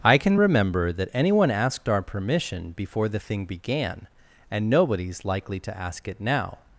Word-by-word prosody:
"I 140 - +9
can 200 +6 +3
remember 95 - +3
that 95 +2 -4
anyone 190 +4 +4
asked 125 +2 -1
our 100 -2 +3
permission 95 - -3
before 105 +4 -3
the 105 0 -4
thing 100 0 -5
began, 90 -1 -5 0.4
and 105 +1 -1
nobody's 100 - +2
likely 95 0 -4
to 95 - -10
ask 90 -2 -8
it - - -9
now. - - -1
100 Hz, 170 wpm, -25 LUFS, 95-130 Hz, 0.4 s, I